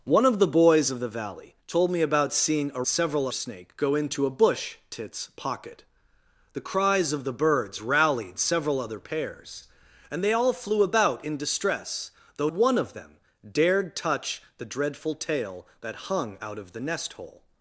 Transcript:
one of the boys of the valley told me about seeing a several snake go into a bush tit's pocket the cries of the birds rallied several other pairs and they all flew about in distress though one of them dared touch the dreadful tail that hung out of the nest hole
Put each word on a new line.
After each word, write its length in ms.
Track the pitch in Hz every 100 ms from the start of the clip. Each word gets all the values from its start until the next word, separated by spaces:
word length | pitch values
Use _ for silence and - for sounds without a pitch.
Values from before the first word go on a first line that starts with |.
one 200 | - 175
of 140 | 262 208
the 80 | 185
boys 420 | 156 165 160 135
of 100 | 127
the 100 | 120
valley 440 | 110 104 85 - _ -
told 240 | 170 180
me 100 | 175
about 320 | 151 147 139
seeing 380 | - - 156 143
a 80 | 131 127
several 420 | - 170 147 131
snake 460 | - - 95 90 -
go 180 | 139
into 300 | 143 151 -
a 60 | 135
bush 460 | 131 220 123 - - _
tit's 400 | - 107 - - -
pocket 480 | 139 117 - - _ _ _ _ _ _ _
the 80 | 135
cries 500 | - 190 196 196 160
of 120 | 147
the 80 | 131
birds 500 | 120 156 143 101 101
rallied 560 | 110 147 156 127 95 -
several 420 | - 170 147 135
other 180 | 113 107
pairs 720 | - 160 123 - - - - _ _ _ -
and 140 | 151
they 80 | 202
all 220 | 226 254
flew 280 | 247 202 214
about 400 | 190 220 190 120
in 140 | 151 147
distress 760 | 143 - 202 127 95 - - _ _ -
though 100 | 151
one 260 | 165 247 240
of 140 | 120
them 220 | - 80 _ _ _ 110
dared 460 | 120 170 190 185 -
touch 480 | 165 139 - - _ _
the 80 | 113
dreadful 500 | 123 147 143 160 147
tail 500 | - 151 101 90 - _
that 300 | 113 107 -
hung 300 | 190 117 95
out 160 | 107 107
of 160 | 90
the 80 | 113
nest 320 | 139 165 -
hole 300 | - 87 - _ _